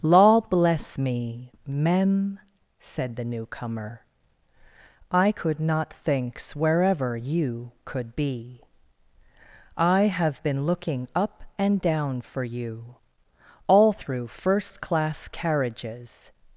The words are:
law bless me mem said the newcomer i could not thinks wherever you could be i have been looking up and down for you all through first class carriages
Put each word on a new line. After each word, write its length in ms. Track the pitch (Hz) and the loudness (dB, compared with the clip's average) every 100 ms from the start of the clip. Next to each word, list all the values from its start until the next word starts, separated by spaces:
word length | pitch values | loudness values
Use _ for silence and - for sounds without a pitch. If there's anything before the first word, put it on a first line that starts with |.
law 380 | 156 175 208 226 | 6 8 8 6
bless 560 | - 180 170 160 - - | 2 2 4 2 -4 -4
me 540 | 131 123 117 117 123 - - | -2 -2 -4 -8 -14 -16 -8
mem 720 | 139 156 180 190 196 196 196 _ _ _ _ | -2 2 2 2 2 -2 -6 _ _ _ _
said 360 | - - 127 | -10 -6 -6
the 80 | 117 | -6
newcomer 760 | 120 120 113 - 117 113 107 117 _ _ _ _ _ _ - - - _ - | -6 -6 -8 -10 -8 -6 -8 -14 _ _ _ _ _ _ -20 -20 -20 _ -2
i 200 | 180 196 | 2 2
could 300 | 214 165 151 | 0 -4 -2
not 340 | 160 160 156 | 0 -2 -4
thinks 640 | - - 135 123 - - | -6 -2 0 -2 -8 -12
wherever 600 | 147 160 165 185 170 127 117 | -2 2 4 2 0 -2 -4
you 560 | 123 165 143 117 120 _ | -2 -2 -2 -4 -10 _
could 320 | - 131 117 | -8 -8 -6
be 460 | 135 143 123 120 123 _ _ _ _ _ _ - _ - - - | -4 -2 -4 -10 -18 _ _ _ _ _ _ -20 _ -20 -20 -16
i 280 | - 170 190 | -2 2 4
have 380 | 208 180 160 139 | 2 2 0 0
been 240 | 147 139 | -2 0
looking 440 | 147 175 - 131 127 | 0 0 -2 -4 -2
up 300 | - 208 _ - - | -2 -2 _ -14 -2
and 240 | 202 202 | 0 2
down 400 | 175 156 143 127 | 2 0 -2 -4
for 240 | - 135 | -6 -6
you 500 | 123 120 117 113 117 - _ _ _ _ - - - | -6 -6 -6 -8 -14 -20 _ _ _ _ -20 -10 4
all 240 | 196 220 | 6 6
through 380 | 202 - 127 120 | 4 -6 -6 -6
first 540 | - 180 202 - - | -4 0 0 -2 -12
class 460 | - 165 156 151 - | -2 0 0 -4 -10
carriages 1040 | - 170 151 123 113 113 120 120 - - _ - | -6 -2 0 -2 -4 -10 -10 -14 -18 -20 _ -20